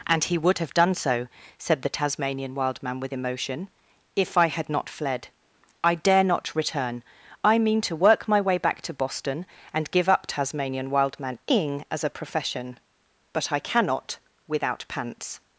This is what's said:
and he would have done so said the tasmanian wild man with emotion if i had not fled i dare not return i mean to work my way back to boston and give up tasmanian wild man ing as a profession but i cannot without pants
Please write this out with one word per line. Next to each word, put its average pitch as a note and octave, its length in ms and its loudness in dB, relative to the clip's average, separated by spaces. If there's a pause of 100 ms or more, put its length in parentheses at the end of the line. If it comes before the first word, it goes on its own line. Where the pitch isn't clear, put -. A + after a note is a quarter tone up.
and E3 160 2
he F3 140 0
would E3 200 2
have E3 160 -4
done F3 220 4
so B2 320 0 (300)
said D3 240 0
the C3+ 80 -2
tasmanian C3+ 640 -4
wild C3 260 -2
man C3 180 -4
with C3 140 -6
emotion B2+ 580 -6 (460)
if F#3+ 220 0
i E3+ 100 6
had D#3+ 220 -4
not D3+ 200 -2
fled C3+ 400 -6 (540)
i E3+ 120 4
dare F#3+ 300 4
not - 300 0
return B2+ 480 -2 (420)
i A3 140 6
mean A3 240 2
to F3 140 -4
work G3+ 320 4
my G#3 120 6
way F#3+ 180 2
back - 240 -2
to D#3 120 -8
boston C3+ 520 -4 (260)
and D#3 180 -2
give F3+ 180 2
up - 180 4
tasmanian C3+ 640 -4
wild C#3 300 2
man C3 260 -6
ing D3 440 0
as D#3 140 -4
a D3 60 0
profession B2+ 680 -6 (520)
but D#3 200 -2
i D3 60 0
cannot - 600 -2 (280)
without C#3+ 420 -2
pants - 520 -10 (180)